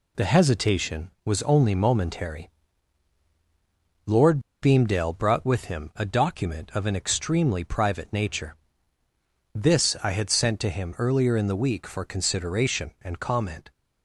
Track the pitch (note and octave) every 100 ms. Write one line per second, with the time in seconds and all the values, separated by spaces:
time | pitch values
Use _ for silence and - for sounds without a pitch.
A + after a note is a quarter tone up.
0 | _ - F#2+ D3+ D#3 A#2 - F#2+ - D#2+
1 | E2+ _ - G2 A2+ D3 A#2 F#2 G#2+ A#2+
2 | F2 - F2 D#2 F2 _ _ _ _ _
3 | _ _ _ _ _ _ _ _ _ _
4 | - G#2+ D3+ D3+ - _ C#3 C3 A2+ F#2+
5 | E2 E2 G#2+ A#2+ B2+ B2 - E2+ D2+ -
6 | G2 A#2+ D#3 - F#2 D#2+ E2+ G#2 G#2 F#2+
7 | - - - E3 D#3+ F#2 F2 - G#2 F#2
8 | - G#2 G#2+ - D#2 - _ _ _ _
9 | _ _ _ _ _ G#2 C3+ E3 - -
10 | G#2+ F#2+ G#2+ - A#2+ G#2+ A2 E2+ F2 -
11 | A#2+ C3 B2+ A2+ G2+ F#2+ C3+ G#2 - -
12 | F2+ F#2+ - F#2+ F2 G2 C3 - D#2 _
13 | F#2+ E2+ - A#2+ G2 D#2 - _ _ _